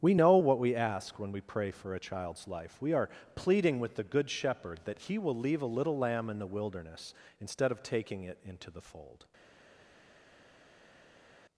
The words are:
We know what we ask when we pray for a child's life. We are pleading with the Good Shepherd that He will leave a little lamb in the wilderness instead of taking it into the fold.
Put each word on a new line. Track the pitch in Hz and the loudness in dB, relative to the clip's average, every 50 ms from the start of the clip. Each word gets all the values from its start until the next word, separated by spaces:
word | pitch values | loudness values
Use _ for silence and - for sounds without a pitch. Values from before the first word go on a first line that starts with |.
We | - 170 202 | 6 6 6
know | 175 160 170 190 | 8 8 10 10
what | 185 165 139 135 120 | 8 8 6 4 4
we | 123 123 123 | 4 2 2
ask | 117 117 110 101 95 - - - - | 2 0 0 0 -4 -6 -8 -10 -8
when | 104 98 | -8 -6
we | 101 98 | -6 -8
pray | - - - 110 101 98 | -8 -4 -4 -2 -2 -2
for | 95 - - 98 92 | -4 -8 -8 -8 -6
a | 92 | -6
child's | - - 98 92 90 87 82 - - | -6 -6 -6 -6 -4 -6 -8 -10 -10
life. | 101 92 82 82 87 - - | -10 -8 -8 -10 -12 -12 -6
We | 131 151 | -2 0
are | 165 139 107 - - - - - - | 2 2 0 0 -4 -20 -20 -16 -14
pleading | - - 185 190 208 175 170 139 123 | -4 2 4 4 4 4 2 2 2
with | 120 110 - | -2 -4 -4
the | - | -8
Good | 104 92 - 143 143 135 | -8 0 0 0 0 0
Shepherd | - - - 135 123 - - 90 85 82 - | -4 -2 -2 -2 -2 -2 -6 -12 -12 -8 -8
that | 107 104 - | -10 -10 -8
He | - - 190 | -8 -6 -6
will | 220 202 160 127 | -2 0 -2 -2
leave | 113 120 139 160 151 | 0 0 0 0 0
a | 143 | 0
little | 120 113 123 143 165 151 | -2 0 0 0 0 0
lamb | 135 127 117 117 117 113 113 | 0 0 0 0 -2 -2 -4
in | 104 104 | -6 -6
the | 101 | -6
wilderness | 92 98 104 104 104 92 90 82 80 82 - - - - - - - _ _ | -6 -4 -4 -4 -4 -6 -8 -12 -12 -16 -16 -16 -18 -18 -20 -20 -20 _ _
instead | 107 - - - 139 131 | -14 -14 -2 0 0 0
of | 123 107 | 0 -2
taking | - - 127 113 107 - 107 95 | -6 -2 -2 -2 -2 -4 -8 -8
it | 92 90 87 _ | -8 -10 -12 _
into | - 98 90 - - 82 | -14 -14 -14 -14 -16 -16
the | 80 87 | -16 -16
fold. | - - - 85 76 65 57 - - _ _ - - - - - - - - - - - - - - - - - - - - - - - - - - - - - - - - - - - - - - - - - - - _ | -18 -16 -18 -18 -18 -18 -20 -20 -20 _ _ -20 -20 -20 -20 -20 -20 -20 -20 -20 -20 -20 -20 -20 -20 -20 -20 -20 -20 -20 -20 -20 -20 -20 -20 -20 -20 -20 -20 -20 -20 -20 -20 -20 -20 -20 -20 -20 -20 -20 -20 -20 -20 -20 _